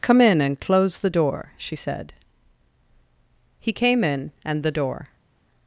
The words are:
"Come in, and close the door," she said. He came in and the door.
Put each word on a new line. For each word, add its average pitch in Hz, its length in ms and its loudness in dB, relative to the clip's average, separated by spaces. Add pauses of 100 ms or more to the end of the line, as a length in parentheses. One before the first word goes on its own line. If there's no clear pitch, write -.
"Come 247 180 4
in, 208 220 6
and 139 180 -2
close 190 380 2
the 190 140 -2
door," 156 460 -2
she - 180 -12
said. 143 380 -10 (1500)
He - 120 -4
came 247 320 0
in 143 280 -4 (120)
and 151 200 -4
the 156 80 0
door. 139 380 -6 (580)